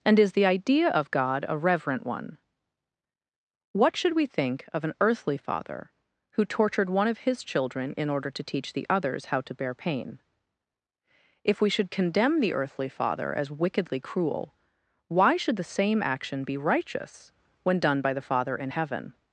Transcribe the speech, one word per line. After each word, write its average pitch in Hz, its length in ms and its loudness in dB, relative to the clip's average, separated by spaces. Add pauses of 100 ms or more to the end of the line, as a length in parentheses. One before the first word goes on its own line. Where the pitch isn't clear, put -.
And 214 140 8
is 202 140 6
the 196 160 4
idea 269 420 2
of 151 220 0
God 131 360 0
a 156 100 -4
reverent 151 480 0
one? - 320 -8 (1300)
What 247 240 4
should 349 180 0
we 320 120 2
think 135 480 -2
of 151 100 -2
an 156 160 -4
earthly 202 380 2
father - 540 -8 (400)
who 214 140 2
tortured 208 440 0
one 196 180 2
of 226 120 -2
his 254 240 -2
children 131 520 -2
in 151 140 -2
order 143 220 -2
to 147 120 -10
teach - 300 -6
the - 160 -6
others 143 360 0
how 135 160 -2
to - 120 -12
bear 127 200 -4
pain? 131 460 -6 (1200)
if 208 160 2
we 208 120 4
should 196 180 0
condemn 202 500 2
the 196 140 2
earthly 135 340 -4
father 92 460 -4
as 143 160 -4
wickedly 151 500 -2
cruel, - 540 -4 (540)
why 196 280 4
should 302 200 -2
the 185 80 -6
same 208 400 0
action 135 400 -4
be 135 120 -4
righteous - 760 -4 (320)
when 185 160 2
done 147 200 2
by 135 140 0
the 131 80 -4
Father 131 340 0
in 135 140 -6
heaven? 139 460 -4 (200)